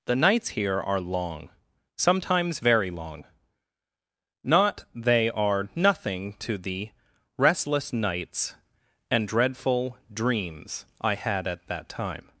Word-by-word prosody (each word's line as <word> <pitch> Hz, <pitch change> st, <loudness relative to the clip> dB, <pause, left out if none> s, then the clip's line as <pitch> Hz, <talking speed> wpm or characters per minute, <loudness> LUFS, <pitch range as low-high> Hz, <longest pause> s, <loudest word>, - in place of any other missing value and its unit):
The 125 Hz, -, +2 dB
nights 205 Hz, -, +4 dB
here 100 Hz, -2 st, -1 dB
are 100 Hz, 0 st, -1 dB
long 90 Hz, -3 st, -5 dB, 0.5 s
sometimes 180 Hz, -1 st, +2 dB
very 115 Hz, -5 st, +4 dB
long; 80 Hz, -3 st, -10 dB, 1.2 s
not 195 Hz, +9 st, +4 dB
they 115 Hz, -1 st, +4 dB
are 100 Hz, -3 st, 0 dB
nothing 105 Hz, -, +1 dB
to 110 Hz, -3 st, -3 dB
the 95 Hz, +3 st, -5 dB, 0.5 s
restless 145 Hz, -1 st, +3 dB
nights, 95 Hz, -7 st, -2 dB, 0.6 s
and 110 Hz, -2 st, +3 dB
dreadful 125 Hz, +2 st, 0 dB
dreams 105 Hz, -8 st, -3 dB
I 110 Hz, -, +2 dB
had 100 Hz, -2 st, -2 dB
at 90 Hz, -1 st, -5 dB
that -, -, -6 dB
time. -, -, -6 dB
110 Hz, 115 wpm, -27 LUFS, 95-130 Hz, 1.2 s, nights